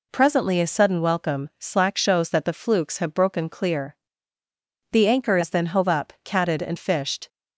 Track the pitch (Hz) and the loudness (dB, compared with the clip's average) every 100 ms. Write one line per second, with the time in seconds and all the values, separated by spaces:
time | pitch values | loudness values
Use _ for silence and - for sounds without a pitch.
0 | _ - 277 - 185 180 170 - 202 180 | _ 2 2 2 0 0 0 2 2 4
1 | 165 170 - 139 139 _ - 202 190 - | 0 0 -2 -4 -8 _ -4 0 0 0
2 | - 180 165 160 170 160 - 208 151 - | 0 0 2 -2 -2 -6 0 0 0 -6
3 | 165 170 190 175 160 - 185 156 139 _ | -4 0 0 0 -6 -4 -2 -2 -6 _
4 | _ _ _ _ _ _ _ _ _ 226 | _ _ _ _ _ _ _ _ _ 2
5 | 208 254 247 185 170 175 170 196 185 156 | 4 2 2 0 0 -2 0 0 0 -2
6 | - _ - 196 175 160 170 170 - 160 | -4 _ -4 -2 0 -2 -4 -6 -2 -2
7 | 139 - - _ _ | -4 -10 -12 _ _